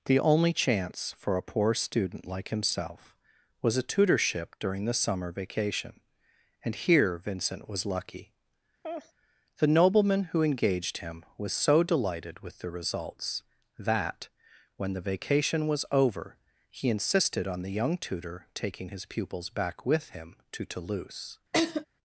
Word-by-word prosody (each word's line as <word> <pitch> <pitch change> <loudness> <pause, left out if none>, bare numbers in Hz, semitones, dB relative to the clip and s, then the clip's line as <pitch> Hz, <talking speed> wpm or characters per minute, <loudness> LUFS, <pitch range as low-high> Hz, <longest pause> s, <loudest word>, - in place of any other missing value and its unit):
The 135 0 +6
only 160 +3 +5
chance 105 - 0
for 95 -2 -1
a 90 - -3
poor 110 +1 +1
student 95 -6 -1
like 95 +1 -7
himself 105 -2 -2 0.5
was 115 +2 +2
a 130 - +2
tutorship 150 - +3
during 100 0 -3
the 120 +1 0
summer 90 -7 +1
vacation, 100 +2 -4 0.6
and 115 - -1
here 110 - +4
Vincent 95 +2 -4
was 95 -3 -2
lucky. 95 -2 -6 1.3
The 150 - +5
nobleman 195 +5 +6
who 165 -1 0
engaged 110 - +1
him 85 0 -10
was 100 -1 -4
so 150 +3 +6
delighted 115 - -1
with - - -13
the 90 - -7
results 85 -1 -4 0.3
that, - - -1 0.5
when 95 -1 -3
the 95 -1 -6
vacation 145 - +1
was 150 -2 +1
over, 130 -11 +1 0.3
he 130 - -2
insisted 115 - +2
on 90 -2 -4
the 95 +3 -5
young 155 +11 +1
tutor 90 - -7
taking 95 - -5
his 95 -1 -9
pupils 90 +1 -6
back 90 0 -4
with 155 0 +1
him - - -13
to 445 - -6
Toulouse. - - -7
105 Hz, 140 wpm, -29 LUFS, 95-150 Hz, 1.3 s, The